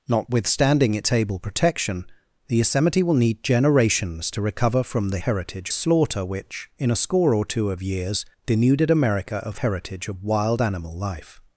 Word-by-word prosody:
Notwithstanding 125 +3 +2
its 105 -1 +1
able 110 -5 -1
protection, 105 - -1 0.4
the 115 - -1
Yosemite 150 +10 +4
will 175 -2 0
need 115 -4 0
generations 115 - +2
to - - -5
recover 120 +4 -1
from 110 -5 -3
the 95 -1 -4
heritage 95 -3 -5
slaughter 155 - +3
which, 95 +1 -10
in 125 -4 -2
a 120 - 0
score 175 -4 +4
or 105 -1 -1
two 110 -3 -1
of 95 -1 -7
years, 95 +1 -2 0.2
denuded 135 +7 +2
America 110 - 0
of 105 0 -9
heritage 95 -4 -5
of 95 -2 -10
wild 110 +3 -1
animal 85 -7 -5
life. 95 -4 -9
110 Hz, 160 wpm, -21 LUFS, 95-130 Hz, 0.4 s, Yosemite